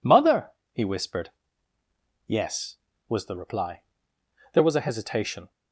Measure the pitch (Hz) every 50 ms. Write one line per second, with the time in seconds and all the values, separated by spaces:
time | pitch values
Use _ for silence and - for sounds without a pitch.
0 | - 120 151 247 302 330 277 175 - - _ _ _ _ _ - 110 95 98 92
1 | - - - 90 85 - _ _ _ _ _ _ _ _ _ _ _ _ _ _
2 | _ _ _ _ _ - - 107 90 73 - - - - - _ _ _ _ _
3 | _ _ 117 101 - - 98 90 87 _ - 101 90 87 85 - _ _ _ _
4 | _ _ _ _ _ _ _ _ _ _ - 165 156 160 143 147 139 - 117 110
5 | - - - 110 104 - - 101 98 _ _ _ _ _